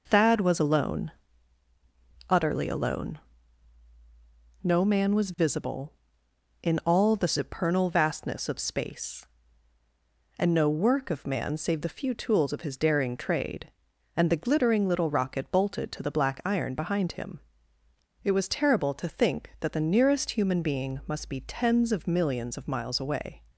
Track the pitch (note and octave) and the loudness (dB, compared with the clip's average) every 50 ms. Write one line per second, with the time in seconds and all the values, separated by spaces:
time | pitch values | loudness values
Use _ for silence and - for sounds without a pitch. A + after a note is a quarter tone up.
0 | _ - - G#3 G#3+ A3+ A#3 G#3+ F#3 F3+ E3+ - D#3 D3 D#3 D3+ - - - - | _ 4 4 6 6 6 4 4 4 2 2 2 2 2 4 2 2 0 -2 -4
1 | - D#3 - _ _ _ _ _ _ _ _ _ _ _ _ _ _ _ _ _ | -6 -6 -10 _ _ _ _ _ _ _ _ _ _ _ _ _ _ _ _ _
2 | _ _ - - - - F#3 F3 E3 D#3 - C#3+ C#3+ - - - - B2 - - | _ _ -20 -20 -2 2 2 2 2 2 0 0 -2 -2 -2 -2 -2 -2 -2 -2
3 | - - D#3 D3+ _ _ _ _ _ _ _ _ _ - _ - - - - - | -4 -8 -10 -12 _ _ _ _ _ _ _ _ _ -20 _ -20 -20 -20 -20 -20
4 | - - - - - - _ _ _ - _ _ - F3 F3 E3+ F#3+ G#3 G#3 G3 | -20 -20 -20 -20 -20 -20 _ _ _ -20 _ _ 0 2 2 4 4 2 2 2
5 | G3 G3 G#3 G#3+ G#3 F#3 F3 - E3+ D3+ - D3 C3+ B2+ A#2+ - C#3 D#3 _ _ | 2 2 2 2 0 -2 0 0 0 2 2 -2 -4 -4 -6 -6 -10 -12 _ _
6 | _ _ _ _ _ _ _ _ _ _ _ _ - E3+ E3 D#3+ - E3 E3+ F#3 | _ _ _ _ _ _ _ _ _ _ _ _ -2 0 0 0 2 2 4 4
7 | G3+ G#3+ A3 G3+ - D#3+ - D3+ C3+ - - - F#3 E3+ F3+ F#3 F#3 F3+ E3 F3 | 4 4 2 2 0 -2 0 -2 -4 -6 -6 -2 -2 0 2 2 0 2 2 2
8 | D#3 D#3 D#3 - - C#3+ - - - - C3+ - - - - C#3+ B2+ - C3 - | 2 2 -2 -4 -6 -6 -6 -4 -4 -6 -6 -6 -6 -6 -4 -6 -6 -6 -10 -12
9 | - - - - - _ _ _ _ _ _ _ _ _ _ _ _ _ _ _ | -12 -12 -12 -14 -18 _ _ _ _ _ _ _ _ _ _ _ _ _ _ _
10 | _ _ _ _ _ _ _ - F3 F3 E3+ E3 D3+ D3+ D3+ D3+ F#3 A#3 C4 C#4 | _ _ _ _ _ _ _ -2 0 2 4 4 4 2 2 2 2 2 2 0
11 | C4 - E3 - - C#3+ C3+ A#2 - E2+ D3 D#3 - - E3 D3+ D#3 E3+ - - | -2 -4 -6 -6 -4 -4 -4 -2 -2 -4 -4 -4 -2 -2 -2 -2 -4 -8 -6 -4
12 | - C4 A#3 - - - A3 F3+ D3 C3 D3 - - D3 C3 - D#3 D#3 D3+ D3 | -4 -4 -4 -4 0 2 2 2 2 0 -2 -4 -6 -8 -2 0 2 2 2 2
13 | C3+ B2 B2 - - - F3 C#3+ - - - - - - _ _ _ _ _ _ | 0 0 -4 -6 -4 -2 -2 -2 -2 -4 -6 -10 -12 -16 _ _ _ _ _ _
14 | _ _ _ - E3+ D#3+ E3+ D#3 - A#3 C#4+ D#4 B3+ A#3 A3+ G#3 G3+ F#3+ F3 E3+ | _ _ _ 2 2 2 2 0 2 0 2 2 4 2 2 2 2 0 2 0
15 | E3+ D#3 D3 C3+ B2+ C3+ - C3+ C3+ _ - F#3 G3 G3+ - - C3+ - - - | 0 0 0 0 -2 0 -4 -6 -4 _ 2 2 2 2 -2 -6 -6 -6 -8 -6
16 | D3 D3 - D#3 C#3 C3+ C3+ - - F#3+ G#3 F3 B2 B2 C3 B2+ D#3+ F3 G3+ G#3 | -6 -2 0 0 0 0 -2 -4 -4 -2 -2 -2 -2 -2 -4 -6 -4 -4 -2 -2
17 | F#3+ E3+ - - - - - C#3+ - _ _ _ _ _ _ _ _ _ _ _ | -2 -2 -4 -6 -10 -10 -10 -14 -16 _ _ _ _ _ _ _ _ _ _ _
18 | _ _ _ _ - G3+ F#3+ G3 F#3+ - - - D4 D4 C4 F3+ D3 C#3 C#3 - | _ _ _ _ -2 0 0 0 0 -2 -2 0 2 2 4 4 2 -2 -2 -4
19 | - E3 - - B3 F3+ C3+ D3+ - - - - - D#3 - D#3 D#3 D#3+ F3+ A#3 | -6 -8 0 2 2 2 2 -2 -8 -12 -10 -4 -4 -2 0 0 0 2 4 4
20 | C4 C#4 F#3+ F3+ - - - A3 G3+ F#3+ F#3 F3+ D#3+ D#3 C#3 C3+ C3 C3+ C3 C3+ | 4 4 2 0 -2 -4 -2 0 0 2 2 0 0 0 -2 -2 -2 -4 -6 -6
21 | - - D3+ D3 - - C#3 C3+ - - - - B3 A#3 A#3 A#3+ A#3 A3+ A3+ E3+ | -6 -6 -6 -6 -6 -8 -8 -8 -8 -10 -6 -2 0 2 4 2 2 2 0 -2
22 | - - E3 F3 E3+ D3 C3 B2 A#2 A#2+ A#2+ - C3 - C3+ A#2+ A#2 B2 B2 - | 0 0 2 2 2 2 0 -2 -4 -6 -8 -8 -6 -4 -4 -4 -4 -4 -4 -4
23 | C3+ C#3 D3 B2 - G1+ - - - - _ | -2 -2 -4 -4 -4 -8 -12 -14 -20 -20 _